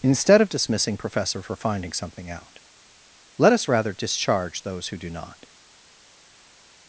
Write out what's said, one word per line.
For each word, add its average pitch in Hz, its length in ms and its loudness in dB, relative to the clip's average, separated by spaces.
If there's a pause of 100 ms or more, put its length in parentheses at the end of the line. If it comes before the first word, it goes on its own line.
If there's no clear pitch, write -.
Instead 139 380 6
of 214 80 2
dismissing 113 500 -2
professor 98 460 -4
for 98 140 -8
finding 98 340 -4
something 87 380 -10
out, - 320 -16 (760)
let 180 160 6
us 233 160 0
rather 110 280 0
discharge 95 680 -2
those 92 260 -8
who 95 100 -10
do 87 120 -10
not. 82 340 -12 (1400)